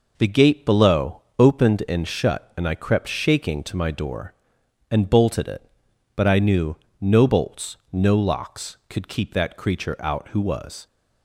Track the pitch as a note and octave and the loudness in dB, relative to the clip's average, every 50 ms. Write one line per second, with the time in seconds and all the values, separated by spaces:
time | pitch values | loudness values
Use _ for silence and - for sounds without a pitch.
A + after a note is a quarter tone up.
0 | _ _ _ _ A#2 G2+ G#2 C3+ C#3 D3+ C#3+ - _ - G#2 G#2 G#2+ G2 E2+ D2+ | _ _ _ _ -2 0 4 4 4 4 4 0 _ 0 4 6 6 6 4 2
1 | C2+ D2+ - - _ _ _ - B2 C#3 C3+ - B2+ A2 G#2+ G2+ - - F2 E2+ | 0 -4 -8 -14 _ _ _ 4 4 4 6 4 2 2 2 0 -2 -4 -4 -4
2 | E2 - - - - A2 D2+ - _ _ _ - F2 E2 D#2+ - - - - - | -4 -6 -6 -2 -2 -2 -2 -4 _ _ _ -6 -4 -4 -4 -6 -4 -2 -2 -2
3 | - - - - - - D#3 D3 - - D#2 D2 - - - F#2 E2 E2 D#2 - | -2 -6 -10 -4 0 0 0 0 -2 -6 -6 -6 -8 -8 -6 -4 -4 -4 -4 -6
4 | D#2 C2+ A#1+ G#1+ G#1 - _ _ _ _ _ _ _ _ _ _ _ _ A#2 A2 | -8 -8 -8 -10 -12 -16 _ _ _ _ _ _ _ _ _ _ _ _ 0 0
5 | G2+ F2+ A#2+ A#2 A#2 A2+ - - - - G1+ - _ _ _ _ _ _ _ _ | 2 4 4 4 4 4 0 -4 -6 -6 -10 -14 _ _ _ _ _ _ _ _
6 | _ _ _ - G2+ G2+ G2 G2+ G2+ G#2 G2 F2+ E2 D#2 D#2 _ _ _ _ _ | _ _ _ 0 2 2 2 4 2 2 2 2 0 -2 -6 _ _ _ _ _
7 | G2 G2 G#2+ A2+ B2+ C3+ - F2 C#2 - - - - - - _ _ _ - F#2 | -2 2 4 4 4 4 4 0 0 -2 -10 -16 -16 -16 -16 _ _ _ -4 0
8 | F#2+ G2+ G#2 G#2+ G#2 F#2 D2 B1 - - _ - - - - _ _ _ - G#2 | 2 2 2 2 2 0 -2 -4 -6 -14 _ -16 -16 -16 -18 _ _ _ -8 -8
9 | F#2 - - - G2 - - F#2+ E2+ - - - - G#2+ F2+ - - - D2+ - | -8 -6 -6 -6 -6 -4 -4 -4 -4 -4 -6 -6 -4 -4 -4 -4 -6 -10 -8 -6
10 | B1 D2+ D2 D2 - - - G#2 G2+ G2 D2+ - - - - - - _ _ _ | -6 -6 -6 -6 -8 -6 -6 -4 -2 -2 -6 -6 -8 -14 -18 -20 -20 _ _ _
11 | _ _ _ _ | _ _ _ _